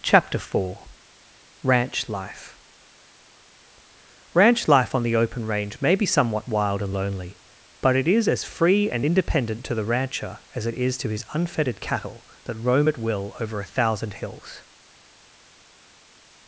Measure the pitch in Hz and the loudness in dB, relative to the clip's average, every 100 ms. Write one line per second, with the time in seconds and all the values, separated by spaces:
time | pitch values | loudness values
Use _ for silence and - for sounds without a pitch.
0 | - 190 - 107 - 110 92 95 - - | 6 4 4 -6 -2 -2 -2 -6 -16 -20
1 | - - - - - - 131 123 131 - | -20 -20 -20 -20 -20 -4 2 2 2 -4
2 | - 101 95 - - - - - - _ | -4 -6 -8 -14 -18 -20 -20 -20 -20 _
3 | - _ - - - - - - - - | -20 _ -20 -20 -20 -20 -20 -20 -20 -20
4 | - - - 165 214 233 - 139 120 127 | -20 -20 -2 4 6 4 4 4 4 0
5 | 117 117 113 123 110 104 104 - 135 190 | 2 2 2 0 -4 -2 -4 -2 0 2
6 | 208 - 120 107 117 107 104 98 98 98 | 2 2 2 0 0 0 0 0 -2 -2
7 | 98 95 90 - - - - - 131 131 | -2 -4 -8 -14 -20 -20 -20 -2 2 2
8 | 135 220 202 120 - - 170 202 208 120 | 2 2 2 0 -4 0 2 4 2 0
9 | 143 175 - 151 113 113 - 113 107 123 | 2 2 2 0 0 -6 -4 -4 0 -2
10 | 131 - 95 98 - 123 113 117 127 123 | -2 -6 -8 -10 -10 -6 -4 -2 -2 -2
11 | 110 107 - 156 170 - 135 117 - 120 | -4 -4 -4 -4 -2 -2 -2 -4 -6 -6
12 | - 117 - - - 110 120 131 151 143 | -6 -14 -20 -14 -10 -4 2 4 2 0
13 | 113 101 101 - 110 107 98 - 117 107 | -2 -2 -4 -6 -6 -6 -6 0 0 0
14 | 110 - 101 117 - - - - _ - | -6 -8 -10 -10 -16 -20 -20 -20 _ -20
15 | - - - - - - - _ - - | -20 -20 -20 -20 -20 -20 -20 _ -20 -20
16 | - - _ - | -20 -20 _ -20